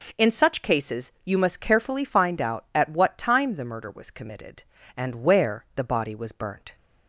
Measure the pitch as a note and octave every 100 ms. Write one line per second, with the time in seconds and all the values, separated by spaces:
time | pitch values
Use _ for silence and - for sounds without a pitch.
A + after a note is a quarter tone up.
0 | - - A3+ - D#4+ - - D3+ - A#2+
1 | - _ - F#3 F#3 - - A3 - C4+
2 | C#4 G#3 F3+ E3+ A#2 A2+ _ D#3 D3+ D#3+
3 | F#3 - - B3+ C#4 E3+ A#2+ A2+ G#2+ -
4 | - - A2 G#2+ - - _ _ - -
5 | B2+ A#2+ C3+ G3 B2 G#2 _ - A#2+ A#2+
6 | A2 G#2+ A2+ - G#2 G2 - _ _ _